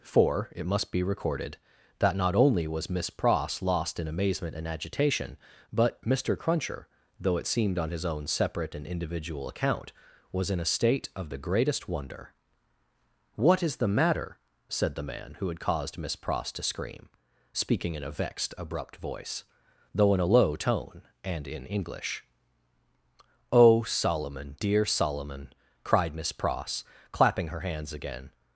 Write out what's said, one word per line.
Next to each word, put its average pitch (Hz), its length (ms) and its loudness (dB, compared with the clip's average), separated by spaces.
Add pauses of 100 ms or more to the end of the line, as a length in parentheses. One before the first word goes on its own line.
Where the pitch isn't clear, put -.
For, 92 500 2
it 85 140 -8
must 98 260 -2
be 90 120 0
recorded, 73 540 -4 (420)
that 92 160 4
not 92 200 2
only 104 320 4
was 80 220 -4
Miss 90 200 -2
Pross 87 520 0
lost 90 380 0
in 80 80 -4
amazement 87 480 -2
and 80 120 -6
agitation, 82 720 -4 (340)
but, 113 340 2
Mister 117 300 2
Cruncher - 520 -2 (360)
though 113 140 4
it - 80 -4
seemed 101 320 2
on 80 140 0
his 82 120 -4
own 78 220 -2
separate 85 480 -2
and 73 140 -8
individual 80 600 -4
account - 440 -2 (400)
was 92 180 0
in 92 100 0
a 82 60 -4
state - 500 0
of 85 140 -6
the - 80 -8
greatest 113 500 -2
wonder. - 460 -8 (1000)
"What 160 260 4
is 156 140 -2
the 113 120 0
matter?" 113 520 0 (300)
said 76 260 0
the 73 80 -6
man 58 320 -8
who 92 140 -2
had 82 100 -6
caused 78 400 -2
Miss 78 160 -4
Pross - 380 -4
to - 100 -8
scream; - 460 -8 (440)
speaking - 400 -2
in 73 100 -6
a 69 60 -4
vexed, - 480 -6
abrupt 82 380 -6
voice 62 480 -8 (500)
(though 101 220 6
in 92 40 2
a 90 60 4
low 92 300 6
tone), 80 480 -4 (200)
and 80 240 -4
in 67 200 -8
English. - 580 -4 (1300)
"Oh, 113 320 10
Solomon, 71 760 -2
dear 101 240 2
Solomon!" 71 720 -2 (300)
cried 85 320 2
Miss 78 160 -4
Pross, - 520 -4 (280)
clapping 101 380 2
her 82 100 -6
hands 78 340 -4
again. 67 380 -8 (240)